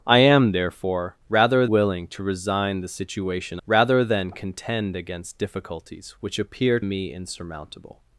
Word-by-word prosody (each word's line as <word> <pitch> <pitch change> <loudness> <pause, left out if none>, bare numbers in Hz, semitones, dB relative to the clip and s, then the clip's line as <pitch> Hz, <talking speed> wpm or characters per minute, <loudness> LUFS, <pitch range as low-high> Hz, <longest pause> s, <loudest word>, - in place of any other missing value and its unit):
I 120 - +8
am, 135 -3 +7
therefore, 90 0 -3
rather 125 +3 +5
willing 100 -6 +1
to 100 - -12
resign 100 0 -2
the 90 - -9
situation 90 -2 -7
rather 125 +3 +5
than 100 -6 -1
contend 100 +1 -6
against 90 0 -10
difficulties - - -10
which - - -6
appear 120 +4 0
me 95 -2 -5
insurmountable." 85 -4 -13
95 Hz, 130 wpm, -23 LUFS, 90-110 Hz, -, I